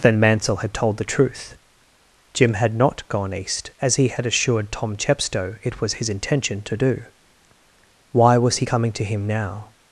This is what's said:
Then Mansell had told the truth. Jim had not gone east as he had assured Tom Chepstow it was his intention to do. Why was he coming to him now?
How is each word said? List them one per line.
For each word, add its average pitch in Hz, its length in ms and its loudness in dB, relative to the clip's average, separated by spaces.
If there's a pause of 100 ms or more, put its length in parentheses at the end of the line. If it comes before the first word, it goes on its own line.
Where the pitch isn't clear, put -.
Then 110 180 6
Mansell 110 380 4
had 104 160 -4
told 110 240 0
the 113 60 -6
truth. - 540 -2 (760)
Jim 117 220 4
had 110 200 0
not 127 320 0
gone 98 260 -4
east - 380 -8 (100)
as 131 160 0
he 135 100 4
had 120 180 -4
assured 113 460 0
Tom 107 260 -4
Chepstow - 680 -2
it - 180 -4
was 110 120 -2
his 113 160 -4
intention 104 540 -2
to 107 140 -6
do. 123 260 0 (1080)
Why 120 260 6
was 120 200 2
he - 80 -2
coming 117 320 0
to 113 100 -6
him 101 220 -4
now? 104 440 -4 (220)